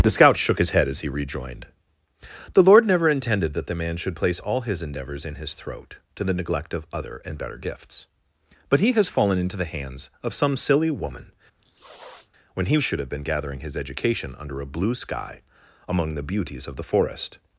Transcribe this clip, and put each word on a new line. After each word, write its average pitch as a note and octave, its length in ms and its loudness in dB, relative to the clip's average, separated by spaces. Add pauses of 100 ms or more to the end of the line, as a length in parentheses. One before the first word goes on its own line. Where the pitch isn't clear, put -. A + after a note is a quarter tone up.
The A2 60 8
scout C#3 260 8
shook - 220 2
his F2 140 2
head D2 160 4
as C#2 140 -2
he D2+ 80 -4
rejoined: C2+ 580 -6 (840)
"The F#3+ 100 8
Lord G#3 240 8
never E3+ 200 2
intended A2 460 0
that E2 140 -4
the F2+ 80 -4
man E2+ 220 -2
should F2 180 -4
place F2+ 240 0
all A2+ 220 -2
his G#2+ 200 -4
endeavors C#2+ 440 -6
in D2+ 100 -6
his C#2 180 -8
throat, - 440 -12 (180)
to - 80 -4
the F#2 100 0
neglect E2+ 400 -4
of D#2+ 180 -6
other C2 320 -8
and D#2 140 -8
better A1+ 200 -8
gifts! - 500 -10 (600)
But C#3 120 4
he A#3 140 4
has G#3 200 4
fallen G2+ 240 4
into F2+ 200 -2
the F2 160 -4
hands C2+ 360 -6 (140)
of A#2+ 100 0
some C#3+ 240 2
silly D#3 320 4
woman, D2 420 -6 (1200)
when F#2 140 -2
he D3+ 140 4
should F#2 180 0
have C#2 100 -6
been C#2+ 140 -6
gathering C#2+ 380 -4
his D2 160 -6
education C#2 600 -4
under C#2 240 -8
a C#2 60 -6
blue F2 260 -2
sky, G1+ 480 -6 (480)
among E2+ 240 0
the C#2+ 160 -6
beauties F2+ 380 -4
of C2+ 100 -8
the - 120 -8
forest. - 500 0 (200)